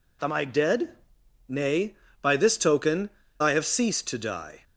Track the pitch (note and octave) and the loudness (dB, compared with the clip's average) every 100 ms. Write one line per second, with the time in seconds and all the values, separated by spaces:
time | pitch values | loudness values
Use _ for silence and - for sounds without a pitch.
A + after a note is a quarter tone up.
0 | _ _ D3 D3+ C#3+ C#3+ D#3 - F4 - | _ _ -4 -2 0 0 2 0 -2 -10
1 | _ _ _ _ - C3+ C#3 D#3 G#3+ - | _ _ _ _ -8 -4 0 0 -2 -8
2 | _ _ C#3+ C#3+ G#3+ - E3 D3 D#3 D#3 | _ _ 0 4 4 4 2 2 2 -2
3 | G#2 _ _ _ D3+ D3 D#3 - A#3 - | -6 _ _ _ 0 0 0 0 0 -2
4 | - B2 A2 F2+ D#2 - _ | -6 -6 -6 -8 -12 -18 _